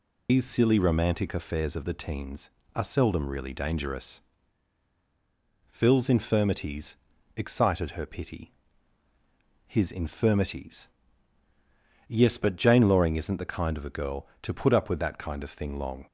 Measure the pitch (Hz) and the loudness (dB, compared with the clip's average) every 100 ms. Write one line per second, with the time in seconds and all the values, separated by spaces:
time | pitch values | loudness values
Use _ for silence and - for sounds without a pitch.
0 | _ _ - 131 120 - 113 110 90 82 | _ _ 0 2 2 2 4 6 4 4
1 | 85 85 92 87 - 80 78 80 76 80 | 2 0 -2 -4 -4 -4 -2 -4 -6 -6
2 | - 73 69 69 - _ _ - - - | -6 -6 -8 -10 -14 _ _ -6 -4 0
3 | 120 87 69 69 65 65 71 82 71 67 | 2 0 -2 -6 -8 -6 -4 -2 -4 -8
4 | - - _ _ _ _ _ _ _ _ | -10 -14 _ _ _ _ _ _ _ _
5 | _ _ _ _ _ _ _ - 117 131 | _ _ _ _ _ _ _ 0 4 4
6 | 117 117 - 107 101 - 78 73 - - | 4 0 2 2 2 0 -4 -6 -8 -12
7 | _ _ _ - - - 110 85 80 87 | _ _ _ -10 -6 0 0 0 -4 -6
8 | 73 - - - - _ _ _ _ _ | -8 -10 -12 -14 -18 _ _ _ _ _
9 | _ _ _ _ _ _ _ 113 90 - | _ _ _ _ _ _ _ -2 -2 -2
10 | 82 - 113 101 95 69 - - - _ | -8 0 2 2 0 -6 -14 -16 -18 _
11 | _ _ _ _ _ _ _ _ _ _ | _ _ _ _ _ _ _ _ _ _
12 | _ 113 120 - 104 90 117 120 107 95 | _ 4 4 4 -2 2 6 6 8 6
13 | 85 80 78 95 90 - 82 76 71 - | 4 0 -2 -4 -6 -4 -2 -2 -6 -6
14 | 69 69 - _ - - - - - 82 | -6 -6 -10 _ -10 0 4 4 2 -2
15 | 78 - - 71 71 - 73 71 67 65 | -2 -4 -8 -8 -10 -8 -8 -6 -8 -8
16 | 67 | -14